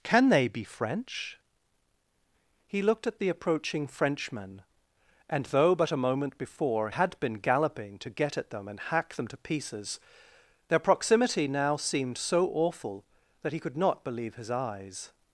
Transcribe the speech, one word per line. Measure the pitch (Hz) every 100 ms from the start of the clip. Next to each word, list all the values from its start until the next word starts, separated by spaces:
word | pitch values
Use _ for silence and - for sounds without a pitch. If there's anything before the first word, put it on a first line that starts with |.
"Can | - 226 262
they | 170 123
be | 117
French?" | 101 - 110 180 262 - - - _ _ _ _ _ _ _ _ _ _ _ _
He | _ 202
looked | 202 208
at | 233 -
the | 196
approaching | 175 - 160 - 156 143
Frenchmen, | - 143 143 - 113 95 98 _ _ _ _ _ _ -
and | 147 120
though | 139 160
but | 180 165
a | 143
moment | 127 131 143 -
before | 131 - 143 110 110
had | 110 185 -
been | 131
galloping | 110 135 131 156 - 101 98
to | 131
get | 107 147 -
at | -
them | 107 98
and | 104
hack | - 165 -
them | - 120
to | -
pieces, | - 151 - 107 101 - _ - - _ _ _ _
their | 165
proximity | 196 180 - 226 247 - 143
now | 139 143 147
seemed | - 151 127 120
so | - 175 180
awful | 156 170 - 113 98 _ _ _ _
that | 156
he | 156
could | 170 135
not | 185 -
believe | 139 117 113
his | - 110
eyes. | 123 127 101 98 92 - _ _